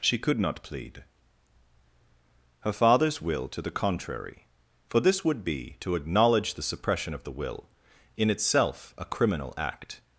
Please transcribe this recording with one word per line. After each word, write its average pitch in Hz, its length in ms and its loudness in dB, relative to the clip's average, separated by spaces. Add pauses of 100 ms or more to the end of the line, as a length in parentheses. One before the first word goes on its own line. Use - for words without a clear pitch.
She - 160 0
could 131 220 0
not 85 240 -2
plead 62 400 -12 (1600)
her 107 100 -2
father's 127 520 4
will 73 260 -2
to - 140 -8
the 87 80 -4
contrary, 69 760 -4 (440)
for - 100 4
this 190 240 2
would 139 200 0
be 69 360 -4
to 90 160 -2
acknowledge 101 580 4
the - 80 -10
suppression - 520 -4
of 69 100 -10
the 71 80 -8
will, 64 380 -8 (480)
in 110 120 2
itself - 680 0
a 87 80 -6
criminal 82 500 0
act. - 460 -8 (160)